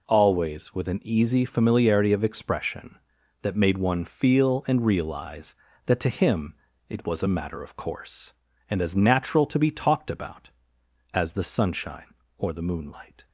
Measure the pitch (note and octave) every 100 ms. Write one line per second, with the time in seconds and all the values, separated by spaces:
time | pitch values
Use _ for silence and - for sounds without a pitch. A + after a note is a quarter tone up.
0 | - G#2+ G#2 F2+ E2 D2+ - F#2+ F2+ F#2
1 | G#2+ A2+ A#2 B2+ B2 - A2+ A#2+ A#2 G#2
2 | G#2 G#2 A2 - - E2 - - - -
3 | _ _ _ _ G#2 F#2+ G2 F#2+ F#2 F2
4 | F2 - C3 C3 C3+ B2+ - B2+ A2+ F#2+
5 | D#2 D2 D#2 D2+ - - _ _ - B2
6 | C3 - F3 F2+ D2+ - _ _ _ A2
7 | - E2 G2+ F2+ D2 - C#2+ - - -
8 | - - - _ _ _ _ G2 E2+ F#2+
9 | G#2 B2+ - D#3 D3 D3+ D3+ - - D3+
10 | - - - - - _ _ _ _ _
11 | _ F2+ E2 - F2+ - G2 - D#2+ D2+
12 | - _ _ _ F#2 D#2 F2 E2+ D2 C2+
13 | - _ _